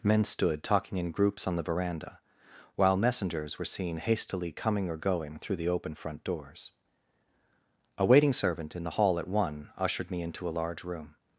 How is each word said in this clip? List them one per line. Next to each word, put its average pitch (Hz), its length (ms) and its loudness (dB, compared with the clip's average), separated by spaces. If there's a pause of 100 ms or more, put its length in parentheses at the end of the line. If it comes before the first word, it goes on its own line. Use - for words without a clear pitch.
Men 107 200 4
stood 80 400 0
talking 98 340 0
in 87 140 -2
groups 101 340 0
on 90 100 0
the 85 80 0
veranda, 85 560 -2 (560)
while 95 220 6
messengers 87 640 0
were 85 60 -4
seen 85 320 -4
hastily 90 560 -2
coming 104 360 0
or 82 80 -2
going 80 420 -2
through - 180 -4
the 85 120 -2
open 87 260 -2
front 78 280 -8
doors. 76 480 -6 (1300)
A 98 80 2
waiting 139 280 8
servant 82 440 -2
in 85 80 -4
the 82 80 -4
hall 92 300 2
at 82 100 -6
one 80 480 -2
ushered 92 340 -2
me 87 100 -2
into 85 280 -4
a - 20 -2
large 85 320 -4
room. 82 320 -8 (240)